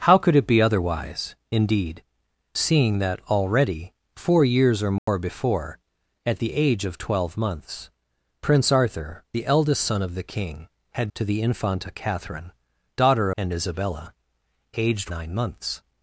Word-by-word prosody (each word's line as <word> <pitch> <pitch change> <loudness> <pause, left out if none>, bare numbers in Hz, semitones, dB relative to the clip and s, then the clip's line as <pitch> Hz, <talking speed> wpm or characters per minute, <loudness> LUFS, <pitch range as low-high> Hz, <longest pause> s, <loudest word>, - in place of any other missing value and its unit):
How 180 +2 +10
could 175 -4 +3
it 145 - +5
be 115 -2 +6
otherwise, 90 -10 0 0.2
indeed, 105 -7 0 0.5
seeing 125 -10 +3
that 95 -2 -2
already, 95 - +1 0.2
four 175 -3 +4
years 125 -4 +4
or 105 - 0
more 100 0 -1
before, 90 0 -3 0.5
at 120 -1 -1
the 115 -2 -3
age 130 -9 +2
of 90 -3 -6
twelve 90 -5 -3
months, 100 -9 -5 0.5
Prince 145 -2 +4
Arthur, 85 - 0
the 115 0 -4
eldest 150 +1 +3
son 105 -3 0
of 90 -2 -5
the 95 - -5
king, 85 -5 -8 0.2
had 120 -3 -3
to 115 - -3
the 105 +1 -1
Infanta 110 -5 -2
Catherine, 85 +4 -7 0.4
daughter 130 -7 +4
and 90 -4 -3
Isabella, 85 -1 -5 0.6
aged 115 -5 -1
nine 85 0 -8
months? 120 -4 -4
105 Hz, 145 wpm, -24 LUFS, 90-120 Hz, 0.6 s, How